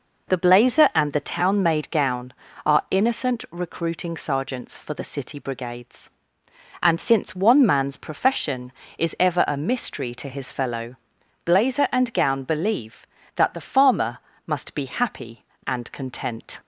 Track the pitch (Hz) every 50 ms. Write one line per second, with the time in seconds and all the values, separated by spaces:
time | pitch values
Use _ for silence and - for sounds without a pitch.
0 | _ _ _ _ _ _ 180 175 - 180 180 202 233 254 - - 311 - _ 165
1 | 151 147 131 147 _ - - - 175 190 208 202 190 170 160 156 147 - - 156
2 | 143 131 127 123 123 127 - _ - - - - - - 151 151 - _ - 190
3 | 214 233 226 - - 254 247 226 - _ - 175 175 - - - 170 165 165 -
4 | - 170 170 - - - 143 135 131 - 135 127 - - - - - - 147 -
5 | 135 - - 147 127 - - 143 _ 139 131 - 127 120 120 120 120 _ - -
6 | - - _ _ _ _ _ _ _ _ _ _ - - - - - 175 165 165
7 | - - 233 233 - - - 185 190 214 262 294 262 190 147 139 135 139 139 -
8 | - - 151 - - 254 175 - - - 131 123 123 127 _ - - - - -
9 | 156 160 - - 180 185 165 175 - - 147 139 147 185 254 240 - - - -
10 | 135 120 120 - - 131 120 139 135 - - - 135 123 120 117 117 120 127 _
11 | _ _ _ _ _ _ _ _ _ - 175 190 233 269 - - 285 - - 254
12 | 254 - _ 185 151 139 135 135 131 131 160 151 170 214 220 139 107 113 - -
13 | - _ _ _ _ _ _ - 170 - - 170 - - - 269 277 269 226 151
14 | 113 113 120 - _ _ _ _ _ - 156 135 - - _ 156 139 131 - -
15 | - - - - 123 113 117 _ _ _ _ _ _ - 131 120 117 - - -
16 | 135 127 - - - 127 113 113 _ - - - _